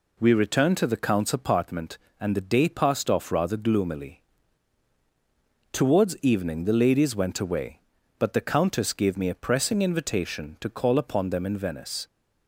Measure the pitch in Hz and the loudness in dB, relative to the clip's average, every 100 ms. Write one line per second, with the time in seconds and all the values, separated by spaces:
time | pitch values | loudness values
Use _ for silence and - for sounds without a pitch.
0 | _ _ 117 113 104 - 156 185 147 113 | _ _ 4 4 4 2 2 2 0 -2
1 | - 104 104 131 - 92 - 85 82 - | 0 0 0 -4 0 0 0 -8 -8 -14
2 | _ _ 104 98 95 120 131 - 143 139 | _ _ -2 -2 0 0 0 0 0 0
3 | - 92 - 87 85 110 110 107 90 73 | 0 0 0 -2 0 -2 0 2 0 -6
4 | 69 - _ _ _ _ _ _ _ _ | -10 -16 _ _ _ _ _ _ _ _
5 | _ _ _ _ _ _ _ - 131 165 | _ _ _ _ _ _ _ -2 2 4
6 | 214 - 131 104 85 80 90 117 123 135 | 2 0 0 2 0 -2 0 2 4 2
7 | 151 107 92 - 95 85 64 - _ _ | 0 0 -2 -2 -4 -4 -4 -14 _ _
8 | _ _ 107 113 - 147 185 - 101 - | _ _ -2 -2 0 0 2 0 -4 0
9 | 98 92 92 87 - 127 - 208 185 165 | -2 0 -4 -4 -2 -2 0 0 0 -2
10 | - 104 - - 76 80 110 - 123 135 | -2 -4 -4 -8 -10 -10 -10 -2 2 2
11 | 147 104 92 90 95 101 95 67 - - | 0 -2 0 -2 -2 -2 -4 -6 -10 -12
12 | - _ _ _ | -12 _ _ _